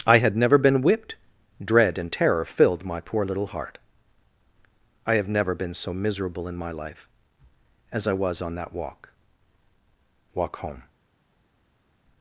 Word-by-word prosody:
"I 115 +1 +10
had 110 -3 +2
never 120 +5 +6
been 135 -1 +5
whipped. 220 - +2 0.5
Dread 110 -5 +4
and 85 -1 -7
terror - - +2
filled 90 0 +3
my 85 -3 -6
poor 105 +5 -2
little 100 +1 -3
heart. - - -9 1.3
I 115 - +3
have 105 -3 +1
never 105 -3 0
been 85 0 -6
so 90 - -4
miserable 95 -3 -4
in 90 - -8
my 85 -1 -7
life 75 -1 -11 0.8
as 110 -1 -3
I 105 - +2
was 95 -3 -2
on 85 -1 -6
that 85 -1 -9
walk - - -10 1.2
walk - - -3
home. - - -11
95 Hz, 150 wpm, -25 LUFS, 85-110 Hz, 1.3 s, I